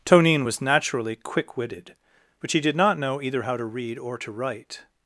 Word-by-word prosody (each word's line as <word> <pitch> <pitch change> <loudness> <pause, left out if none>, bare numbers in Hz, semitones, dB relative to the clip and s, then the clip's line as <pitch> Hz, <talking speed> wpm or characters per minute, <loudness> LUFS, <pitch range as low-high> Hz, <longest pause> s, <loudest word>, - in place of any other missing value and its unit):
Tonine 165 -6 +7
was 115 +2 -3
naturally 130 -5 +1
quick - - -5
witted, - - -8 0.4
but - - -6
she 165 - +3
did 150 0 +1
not 195 -1 +5
know 135 0 -3
either 130 -2 -3
how 125 +2 -3
to 120 - -5
read 115 0 -7
or 120 0 -8
to 115 - -9
write. 125 +1 -7
130 Hz, 200 wpm, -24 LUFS, 120-150 Hz, 0.4 s, Tonine